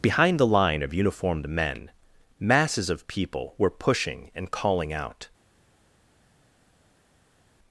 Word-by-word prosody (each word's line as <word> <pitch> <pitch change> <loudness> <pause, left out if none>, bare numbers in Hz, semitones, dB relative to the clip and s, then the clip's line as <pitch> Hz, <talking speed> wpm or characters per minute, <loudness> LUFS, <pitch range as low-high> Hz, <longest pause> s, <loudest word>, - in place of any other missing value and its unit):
Behind 170 0 +4
the 125 - +6
line 95 -8 +4
of 70 +3 -5
uniformed 90 -5 -1
men, 80 -3 -3 0.5
masses 125 - +3
of 85 -1 -5
people 95 -3 -6
were - - +4
pushing - - -2
and 95 -1 -9
calling 90 -7 -1
out. 75 -3 -8
90 Hz, 110 wpm, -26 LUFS, 80-105 Hz, 0.5 s, the